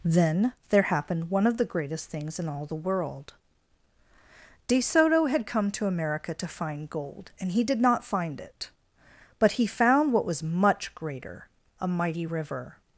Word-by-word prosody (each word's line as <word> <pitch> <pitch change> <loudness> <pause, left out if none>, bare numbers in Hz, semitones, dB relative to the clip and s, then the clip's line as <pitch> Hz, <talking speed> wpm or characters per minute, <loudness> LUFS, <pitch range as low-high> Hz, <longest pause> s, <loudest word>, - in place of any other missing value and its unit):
Then 175 +7 +3 0.2
there 200 -1 +6
happened 165 +1 -2
one 195 +2 +2
of 235 0 +3
the 240 - +2
greatest 160 -4 -5
things 155 +1 -7
in 170 - -3
all 145 -1 -6
the 160 - -7
world. 155 -4 -4 1.3
De 255 +1 +4
Soto 320 +3 +5
had 285 -4 0
come 210 -2 0
to 210 - -3
America 165 -3 -2
to 175 +3 -6
find 155 -2 -7
gold 145 -3 -9
and 185 -1 -4
he 235 +6 +2
did 265 -1 0
not 245 -2 +4
find 170 -8 -3
it; - - -11 0.7
but 215 -2 +5
he 240 -3 +1
found 260 +7 +4
what 225 - +3
was 170 -3 -3
much 180 +5 +1
greater, 145 -5 -10 0.3
a 185 - -3
mighty 170 -2 -2
river. 160 -6 -6
175 Hz, 170 wpm, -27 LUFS, 160-225 Hz, 1.3 s, there